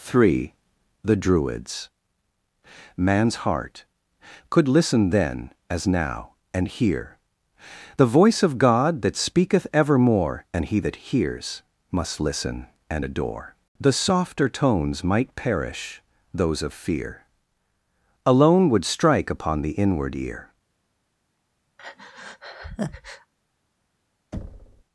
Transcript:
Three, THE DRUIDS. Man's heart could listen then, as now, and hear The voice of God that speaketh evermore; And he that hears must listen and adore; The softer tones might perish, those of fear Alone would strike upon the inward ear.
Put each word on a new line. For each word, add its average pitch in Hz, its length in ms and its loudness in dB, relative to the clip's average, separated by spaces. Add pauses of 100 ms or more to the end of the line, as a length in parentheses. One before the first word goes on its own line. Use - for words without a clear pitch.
Three, 78 520 2 (480)
THE 110 120 2
DRUIDS. 76 720 -2 (1080)
Man's 98 480 0
heart 71 400 -4 (640)
could 151 180 2
listen 127 440 2
then, 65 420 -2 (160)
as 90 180 -4
now, 71 440 -2 (220)
and 92 140 -2
hear 78 500 -4 (800)
The 131 100 6
voice 175 340 6
of 151 160 2
God 127 440 2
that 98 160 -2
speaketh - 560 0
evermore; 123 800 2
And 80 120 -2
he 104 140 0
that - 320 -6
hears 76 520 -4 (280)
must 85 300 -6
listen 65 460 -4 (220)
and 76 160 -4
adore; 67 540 -8 (240)
The 135 120 4
softer 175 580 -2
tones 78 520 -2
might 104 320 -2
perish, - 680 -6 (300)
those 82 280 -2
of 73 140 -8
fear 65 520 -8 (1000)
Alone 156 440 6
would 98 140 2
strike 127 460 0
upon 78 300 -4
the 76 100 -2
inward 78 460 0
ear. 64 360 -10 (4000)